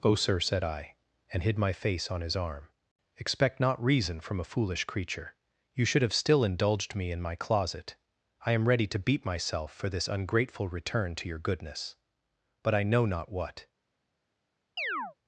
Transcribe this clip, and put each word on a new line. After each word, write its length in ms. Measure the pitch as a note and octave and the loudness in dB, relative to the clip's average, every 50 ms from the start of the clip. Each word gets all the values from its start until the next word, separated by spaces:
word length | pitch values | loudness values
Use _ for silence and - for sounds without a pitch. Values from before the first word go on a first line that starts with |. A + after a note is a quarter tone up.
| - | 6
O 120 | A2+ G#2+ | 6 4
sir, 240 | F#2+ - - G2 F2 | 4 4 0 2 0
said 260 | - - G2+ F#2 F2 | 2 0 0 0 0
I, 300 | E2 D#2 D2+ D2+ - _ _ _ _ _ _ _ _ | -2 -4 -6 -10 -12 _ _ _ _ _ _ _ _
and 120 | - F#2+ D#2+ | -4 0 0
hid 140 | A2 G#2 | 0 0
my 140 | G#2 G#2 G2 | 2 0 0
face 380 | F#2 - - A2 F#2 E2+ - - | -2 -2 -2 -2 -2 -2 -4 -4
on 120 | F#2 F2 | -4 -4
his 140 | E2+ E2 - | -4 -2 -2
arm; 320 | G2 F2 E2 D2+ C#2+ D2 - _ _ _ _ _ _ _ _ _ | -2 -2 -4 -6 -10 -14 -20 _ _ _ _ _ _ _ _ _
expect 420 | - - - - - C#3 B2 - - | -10 -6 -6 2 2 2 2 2 2
not 220 | B2+ C3 B2+ - A#2+ | 2 2 2 2 2
reason 380 | B2+ C#3+ C3 G2 E2+ F2 - | 4 4 4 2 0 -4 -6
from 180 | - - G2+ F2+ | -6 -4 -4 -4
a 60 | D#2+ | -4
foolish 400 | - - C3 A2+ F#2 F2 - - | -2 -2 -2 0 0 -2 -4 -4
creature: 480 | - - G#2 F2+ - - E2 D#2+ - - _ _ _ _ _ _ _ _ | -4 -4 -4 -4 -4 -6 -8 -8 -14 -16 _ _ _ _ _ _ _ _
You 100 | B2+ A#2+ | 0 0
should 180 | - - D3 | 4 4 2
have 120 | B2+ G#2+ - | 2 2 0
still 280 | - - - D3+ C#3+ | 0 4 4 4 6
indulged 540 | A#2+ G2+ F#2 F2 G#2+ G#2 G#2+ G2+ - - - | 6 2 2 2 2 2 2 0 -2 -6 -4
me 160 | G#2 F2+ F2 | -4 -4 -2
in 80 | F2 E2+ | -4 -4
my 160 | F2 E2+ E2 | -4 -4 -6
closet: 600 | - - - A2+ G2+ F#2 D#2+ - D#2 - - - _ _ _ _ _ _ _ _ _ - | -8 0 2 2 2 2 -2 -6 -10 -12 -16 -20 _ _ _ _ _ _ _ _ _ 0
I 60 | A#2 | 2
am 160 | A#2 A2+ A2+ | 2 4 4
ready 180 | A#2+ B2 A#2 A2 | 4 4 4 2
to 140 | - - G#2 | 0 0 0
beat 260 | - - C3+ D3+ - | 2 2 0 2 0
myself 480 | - F2+ E2+ - - - D#2+ D#2 - - | -4 -4 -2 -4 -4 -4 -4 -6 -6 -8
for 160 | - - G2+ | -6 -6 -4
this 180 | F2+ F2+ - | -2 -2 -2
ungrateful 600 | - G2+ G2 G2 F2 - A2+ B2+ C3 - - G#2 F2+ | -2 -2 -4 -2 2 2 2 0 0 -4 -6 -6 -4
return 460 | E2+ F2 - - - A#2 G2+ F2 E2 | -4 -6 -6 -2 -2 -2 -2 -2 -6
to 140 | - - E2+ | -8 -8 -8
your 100 | E2 D#2+ | -8 -4
goodness. 560 | D#2+ G#2 F#2+ - D#2+ D2+ D2 - - - - _ _ _ _ _ _ _ _ _ _ _ _ _ | -2 -2 -2 -2 -4 -12 -10 -10 -12 -12 -16 _ _ _ _ _ _ _ _ _ _ _ _ _
But 140 | _ A2 G#2+ | _ 2 2
I 80 | G2+ G2+ | 2 4
know 220 | G2+ A2+ A#2+ A#2+ | 4 4 4 4
not 260 | G#2 F2+ E2+ - - | 2 0 -2 -4 -6
what! 360 | F2+ F#2 E2+ - - - - _ _ _ _ _ _ _ _ _ _ _ _ _ _ _ _ _ _ _ _ _ _ E5+ - C6+ - C6+ A#5 F#5 C#5+ _ _ | -4 -6 -6 -6 -8 -16 -20 _ _ _ _ _ _ _ _ _ _ _ _ _ _ _ _ _ _ _ _ _ _ -8 -6 -6 -4 -6 -6 -8 -12 _ _